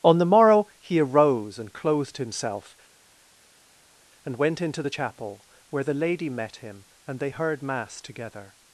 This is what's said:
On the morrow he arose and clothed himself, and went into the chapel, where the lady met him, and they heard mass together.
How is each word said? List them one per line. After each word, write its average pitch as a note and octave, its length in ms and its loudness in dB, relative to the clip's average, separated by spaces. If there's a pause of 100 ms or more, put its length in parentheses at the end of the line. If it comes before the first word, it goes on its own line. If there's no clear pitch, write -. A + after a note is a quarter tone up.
On E3 140 6
the F3 80 4
morrow G#3+ 400 6 (140)
he E3+ 200 -2
arose C3 600 4
and G#2+ 120 -12
clothed D3+ 460 -2
himself, A2 580 -8 (1500)
and C3 120 -8
went D3+ 260 -2
into D#3+ 220 -6
the C#3 80 -4
chapel, A2+ 580 -8 (240)
where C#3 140 -4
the D3 100 -2
lady E3 380 -4
met A2+ 240 -8
him, G2+ 300 -18 (220)
and C3 120 -10
they C#3 100 -4
heard D3+ 340 -4
mass C3 380 -8
together. G#2+ 540 -16 (200)